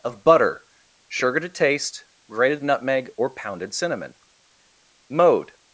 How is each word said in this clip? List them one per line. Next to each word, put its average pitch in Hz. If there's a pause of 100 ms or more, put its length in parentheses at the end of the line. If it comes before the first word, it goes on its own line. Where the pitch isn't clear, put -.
of 117
butter, 139 (440)
sugar 127
to 170
taste, 143 (220)
grated 131
nutmeg 135
or 127
pounded 98
cinnamon. 107 (960)
Mode. 139 (220)